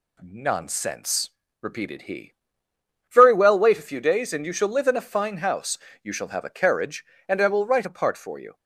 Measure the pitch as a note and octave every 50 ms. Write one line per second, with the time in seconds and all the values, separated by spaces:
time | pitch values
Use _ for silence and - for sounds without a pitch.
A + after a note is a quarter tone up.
0 | _ _ _ _ F2+ F2+ G2 A#2 C3+ C#3+ A2 F2 D#2+ - - - - G#2+ C#2 A1+
1 | - - - - - - _ _ _ _ _ _ - G#2+ - A#2+ G2+ D2+ C#2 C2+
2 | - - F2+ B1+ G#1+ _ _ _ _ _ _ _ _ _ _ _ _ _ _ _
3 | _ _ - A#3+ B3 B3+ A3+ F3+ G3 G3+ G#3+ F#3 G#3 A3+ G3+ E3 D3+ - C#3 B2+
4 | A#2+ D3+ F3+ A3+ B3 - F3 D3 D3 E3+ F3 - G#3 G3+ A3 C#4 C4 C4 B3 A#3+
5 | - - - G#3 G3+ A3 G#3 E3 F3+ G3 C3 E2+ - - - - - - - _
6 | _ G#2 - - G2+ E2+ G2+ F2+ - C#2+ _ - F#3 F#3 B2 D#2+ F#2 C3+ D#3 -
7 | - _ _ _ _ - G3 F#3+ G3+ G3+ G3+ G#3 G#3 A3 C4 C4 G3+ F3 - -
8 | E3+ A#2+ - - - F#2+ D#2 C#2 B1 G1+ - _ _